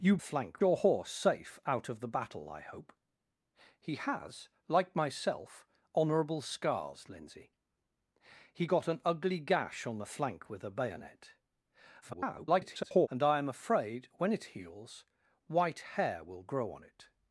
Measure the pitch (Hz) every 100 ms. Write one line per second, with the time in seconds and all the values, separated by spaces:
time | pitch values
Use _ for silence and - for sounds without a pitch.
0 | 185 190 - 143 98 - 190 170 196 113
1 | - - 196 - - - - 127 - 113
2 | 123 127 113 85 76 76 73 - 80 _
3 | _ _ _ _ _ _ - _ - 147
4 | - 262 - - - _ - 165 185 170
5 | 151 - - 73 95 - _ _ _ -
6 | 160 156 156 160 - - 160 110 71 71
7 | - 85 76 - - _ _ _ _ _
8 | _ _ - - - - 170 175 170 165
9 | 175 165 185 180 143 175 117 - 127 110
10 | 101 - 139 85 - 101 107 98 123 80
11 | - - - _ _ _ _ _ - -
12 | - - 254 - 160 185 - - - 190
13 | 151 127 147 147 143 - - 220 110 120
14 | - _ 185 226 - 104 90 101 117 -
15 | _ _ _ _ _ 160 175 - - -
16 | 156 87 80 92 95 135 107 69 - _
17 | - _ _